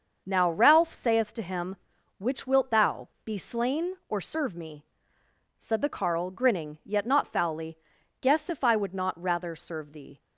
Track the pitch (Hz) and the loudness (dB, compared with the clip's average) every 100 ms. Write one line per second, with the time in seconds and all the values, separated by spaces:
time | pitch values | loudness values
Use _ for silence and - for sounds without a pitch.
0 | _ _ - 190 180 165 254 311 339 - | _ _ -2 0 2 4 6 6 4 0
1 | 240 226 220 - 175 180 180 190 _ _ | 2 2 0 -6 -4 -4 -4 -8 _ _
2 | _ _ 202 269 - 269 262 220 180 107 | _ _ -4 -4 2 2 2 2 2 0
3 | - _ - 208 - 233 240 294 349 370 | -12 _ -8 -4 -2 -2 -2 0 -4 -6
4 | _ 202 - 320 269 170 160 151 _ _ | _ -4 -2 -2 -4 -4 -10 -12 _ _
5 | _ _ _ _ _ _ - 220 277 - | _ _ _ _ _ _ -2 0 0 0
6 | 180 170 180 185 254 190 151 156 - 208 | 0 0 -2 2 2 2 -4 -10 -2 -2
7 | 202 277 - 196 170 156 160 165 _ _ | 2 0 2 -2 0 -2 -8 -10 _ _
8 | _ _ 254 311 - 320 247 220 196 185 | _ _ 2 2 0 0 2 2 0 -2
9 | 185 175 180 175 175 160 - 165 147 151 | -4 -2 -2 -2 -2 -8 -6 -6 -8 -14
10 | 135 135 _ | -14 -18 _